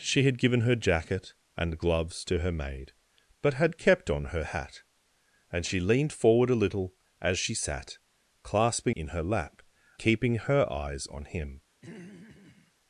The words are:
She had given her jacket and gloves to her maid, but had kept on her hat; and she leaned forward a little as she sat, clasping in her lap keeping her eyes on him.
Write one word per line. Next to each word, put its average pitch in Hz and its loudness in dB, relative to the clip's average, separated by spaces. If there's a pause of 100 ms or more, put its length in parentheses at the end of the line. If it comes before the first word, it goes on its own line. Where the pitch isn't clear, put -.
She - 2
had 131 4
given 123 4
her 120 4
jacket 92 0 (220)
and 82 -2
gloves 82 0
to 87 0
her 87 -2
maid, 69 -8 (480)
but 143 2
had 165 0
kept - 4
on 73 -2
her 78 -4
hat; - -8 (720)
and 87 -4
she 95 -2
leaned 120 0
forward 120 4
a 127 2
little 98 0 (260)
as 90 0
she - -4
sat, - -6 (440)
clasping 113 0
in 78 -8
her 85 -4
lap 87 -4 (360)
keeping 113 2
her 139 0
eyes 71 -6
on 71 -12
him. 71 -8 (1300)